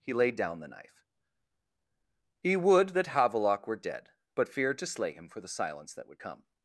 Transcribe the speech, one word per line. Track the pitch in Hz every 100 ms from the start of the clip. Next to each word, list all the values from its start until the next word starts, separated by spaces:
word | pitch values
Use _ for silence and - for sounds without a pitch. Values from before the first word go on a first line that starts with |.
He | -
laid | 120 123 113
down | 92 82
the | 76
knife. | - - _ _ _ _ _ _ _ _ _ _ _ _ _ _ _
He | 180 190
would | 185 185 190
that | 185 175
Havelok | 143 120 113 104 101 -
were | 110
dead, | 90 62 _ _ _
but | - 123
feared | - 135 131
to | 180
slay | - 92
him | 82 85
for | 113
the | 92
silence | - 87 73 76
that | - -
would | 76
come. | 95 - _ _